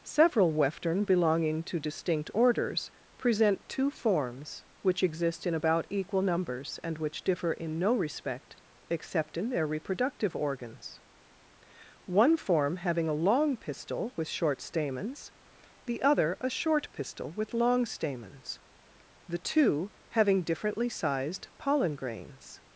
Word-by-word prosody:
Several 290 - +5
weftern 160 +6 +1
belonging 165 -4 +3
to 175 - -3
distinct 155 +1 -3
orders 240 +2 +2 0.3
present 220 -5 +2
two 270 +1 0
forms, 150 - -2 0.2
which 185 -1 +1
exist 170 0 0
in 175 - +1
about 160 +1 +2
equal 195 -1 -1
numbers 170 -8 -2
and 165 -2 -4
which 155 -1 -4
differ 175 -2 +1
in 160 -1 -5
no 195 +7 +3
respect 175 -11 -4 0.3
except 160 -1 -2
in 205 +8 -1
their 165 -11 0
reproductive 190 - -2
organs; 130 -6 -5 1.0
one 225 - +5
form 165 - +1
having 170 -3 0
a - - +1
long 240 - +3
pistil 230 +2 -6
with 160 -1 -3
short 150 -5 0
stamens, 160 - -4 0.6
the 235 -1 -3
other 225 - +4
a 255 - 0
short 305 +3 0
pistil 140 +1 -7
with 215 +5 -5
long 245 +1 +3
stamens; 130 - -6 0.7
the 175 0 -4
two 205 - +2 0.2
having 200 -4 +4
differently 210 +8 -1
sized 145 -1 -2
pollen 280 - +1
grains. 115 -9 -10
175 Hz, 130 wpm, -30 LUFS, 155-220 Hz, 1.0 s, Several